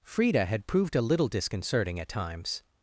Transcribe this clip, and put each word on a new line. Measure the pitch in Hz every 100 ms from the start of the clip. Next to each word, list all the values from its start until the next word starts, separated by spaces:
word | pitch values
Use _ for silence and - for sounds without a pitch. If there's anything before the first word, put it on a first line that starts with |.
Frida | - - 240 143
had | 92 107 -
proved | 185 190
a | 139
little | 117 165 131
disconcerting | 101 - 98 - 123 90 87
at | 82
times. | 101 87 82 82 - _ _